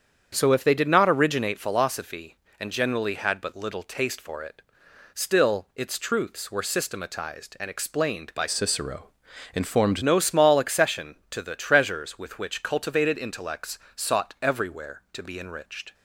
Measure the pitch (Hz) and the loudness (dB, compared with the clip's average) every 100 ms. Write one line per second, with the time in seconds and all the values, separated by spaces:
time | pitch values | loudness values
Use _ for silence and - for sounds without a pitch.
0 | _ _ _ - 139 131 147 143 151 170 | _ _ _ 2 4 6 4 4 6 6
1 | 196 139 151 143 107 104 104 104 131 - | 6 4 4 2 -2 -4 0 2 2 -2
2 | 98 85 82 _ _ _ 104 117 123 120 | -10 -12 -14 _ _ _ -8 -2 0 0
3 | 107 98 101 98 90 98 107 95 - - | -2 -2 -2 -2 -6 -8 -8 -8 -10 -4
4 | 131 - - 76 78 - _ _ _ - | -4 -4 -10 -10 -10 -14 _ _ _ -20
5 | - - - 190 127 101 - - 127 - | -16 -10 0 4 4 2 -6 -10 -8 -6
6 | - 233 127 - - 101 - - - 104 | -2 -2 -2 -8 -6 -4 -2 -2 -4 -8
7 | 85 - 78 78 - - 98 - - 147 | -8 -8 -8 -12 -18 -12 -10 -8 -4 -2
8 | 156 90 78 - 80 - 98 - 69 67 | -2 -2 -8 -6 -4 -2 0 -2 -4 -8
9 | - _ _ - - 92 92 120 104 95 | -14 _ _ -20 -6 -4 0 4 4 4
10 | 135 180 - 160 151 143 127 - 156 - | 2 2 4 6 8 6 2 2 2 0
11 | 76 - _ - 87 80 - 147 120 85 | -10 -16 _ -10 -8 -10 4 4 4 -4
12 | - - 92 - 95 - - 147 - 151 | -8 -12 -12 -8 -8 -6 -4 -4 0 2
13 | 151 147 120 - 87 78 - - - - | 2 0 -6 -8 -8 -8 -10 -14 -16 -8
14 | - 107 - - 135 123 95 80 73 71 | 0 0 0 -2 -2 0 -4 -6 -12 -14
15 | _ - 90 90 90 82 - - - _ | _ -14 -10 -10 -10 -12 -12 -16 -16 _